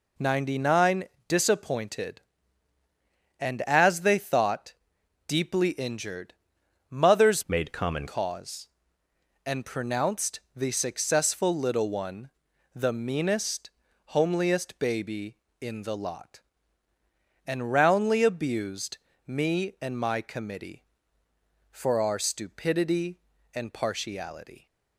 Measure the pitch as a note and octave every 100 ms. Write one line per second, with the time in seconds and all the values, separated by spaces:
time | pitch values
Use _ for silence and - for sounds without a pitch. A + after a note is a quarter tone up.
0 | _ _ C3+ C3+ C3+ C3+ C#3 E3 F3+ F#3
1 | F#3 _ _ F3 G3+ G#3 - B2 G#2+ -
2 | F#2 - _ _ _ _ _ _ _ _
3 | _ _ _ _ C3 B2 - D3 F3+ E3+
4 | F#3+ G3+ - B2+ G#2 A2+ - _ _ _
5 | _ _ - D#3 E3 F#3 F3+ D3 B2+ A2+
6 | G#2+ F#2 F2+ _ _ _ _ _ _ C3
7 | E3 G3+ A3 G3 - G2+ D#2 - F2+ D#2
8 | C#2+ - F#2+ F2+ F#2+ - - _ _ _
9 | _ _ _ _ - C3+ - C3+ A#2+ B2
10 | D#3 G#3+ - - _ B2+ C3 - B2+ -
11 | - D#3 D#3 - F#3 E3+ C3 A#2 G#2+ G2+
12 | F#2+ F#2+ B2+ _ _ _ _ B2 B2+ A#2
13 | A#2 C#3 F3 G#3+ - - - _ _ _
14 | _ D3+ D#3+ F3 F3 F3+ - - B2+ A2+
15 | G#2 G#2+ G#2 _ _ _ B2 A2 G#2 G#2
16 | G2 E2 - - _ _ _ _ _ _
17 | _ _ _ _ - C3 A#2+ C3+ D#3+ G3
18 | G#3+ A3+ A3+ E3+ D3 A#2 G2+ G2 - -
19 | _ _ - C3 D#3 E3+ F#3+ _ C3 B2
20 | A#2 A2+ - B2 G#2+ G2 F#2 - _ _
21 | _ _ _ _ _ _ _ - C3+ A#2
22 | G#2+ G#2 - - G2+ - E3 E3 E3 E3+
23 | F3 F3+ _ _ _ B2 A#2 - A2+ G2+
24 | - G2 E2+ D#2+ - E2+ _ _ _